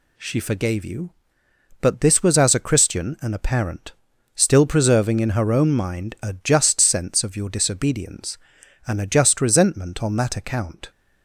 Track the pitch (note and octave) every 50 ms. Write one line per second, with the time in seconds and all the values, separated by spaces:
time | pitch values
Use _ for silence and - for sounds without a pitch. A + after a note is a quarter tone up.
0 | _ _ _ _ - - - A#2 - - A2+ F#2+ A#2 A2+ A2+ G#2 F2 F2+ F2+ C3+
1 | F3+ F3 _ _ _ _ _ _ _ _ _ _ _ _ - _ - B2+ - -
2 | - D3+ - - - F3+ D3+ D#3 C#3 B2 C#3 B2 - - - - - - - A2+
3 | E2+ G#2+ D3+ _ - A#2 G#2 G2 - - B2+ B2 G#2+ E2+ E2 - _ - _ _
4 | _ _ _ _ _ _ _ - - - C3+ C#3 D3+ C#3 - D#3+ C3 B2+ B2 A2
5 | G2+ A2 A2+ A2+ A2+ A2+ F#2+ A#2 A2 G#2+ A2+ C3 D3+ D#3 D3 B2 F#2+ F#2 F2 F2+
6 | F#2 A2+ - _ - G#2 F#2+ F#2 _ - D3 D3+ - - - - - - - F#2
7 | F2 G2 - - - G#2 F#2+ G#2 G2+ G2 F#2+ G#2 - - G2+ F#2 C#3 C#3+ C3 A2
8 | F#2 - - - - - - _ _ _ _ _ - _ _ _ _ - A2 G2+
9 | G2+ G2 - D3 C#3 - - - C#3 A#2+ G#2+ E3 F#3 G3 - - F2+ F2 F2+ -
10 | A#2 G#2+ G#2+ A2 B2 B2 - G2+ - - B2 B2 G2 D#2 - _ - - _ _
11 | _ _ _ _